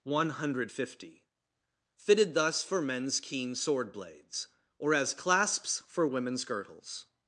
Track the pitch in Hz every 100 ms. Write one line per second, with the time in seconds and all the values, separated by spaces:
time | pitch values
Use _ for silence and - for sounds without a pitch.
0 | 135 147 160 131 151 127 113 - 123 -
1 | 85 - _ _ _ _ _ _ _ _
2 | - 208 202 151 156 160 - 190 139 127
3 | 135 - - 139 123 123 - 135 110 98
4 | 87 78 - - - _ _ _ 147 151
5 | 135 - 180 185 202 - - - - -
6 | 156 127 123 127 - 107 90 80 - -
7 | - _